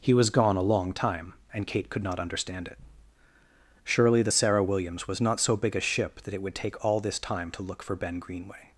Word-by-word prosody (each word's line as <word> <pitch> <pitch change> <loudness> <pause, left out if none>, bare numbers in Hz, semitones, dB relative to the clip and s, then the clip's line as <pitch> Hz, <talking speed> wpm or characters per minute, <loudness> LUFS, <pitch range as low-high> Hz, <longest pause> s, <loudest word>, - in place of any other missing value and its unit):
He 130 - +5
was 120 -3 +6
gone 105 -3 +5
a 90 - 0
long 95 -2 +1
time, 95 -5 -3 0.2
and 100 -3 -5
Kate - - -3
could 105 - -4
not 90 -2 -4
understand 90 +1 -5
it. - - -16 1.0
Surely 115 -1 +5
the 110 - 0
Sarah 105 -2 +5
Williams 95 -2 -3
was 95 +2 -4
not 115 0 +2
so 115 -3 +4
big - - -2
a - - 0
ship - - -1
that 100 - -10
it 100 - -5
would 95 -2 -7
take 105 +1 -7
all 105 0 +2
this 105 -2 -2
time 85 -1 -5
to 100 - -10
look 95 0 -10
for 95 - -5
Ben 90 0 -6
Greenway. 90 +2 -12
100 Hz, 230 wpm, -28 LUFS, 90-110 Hz, 1.0 s, was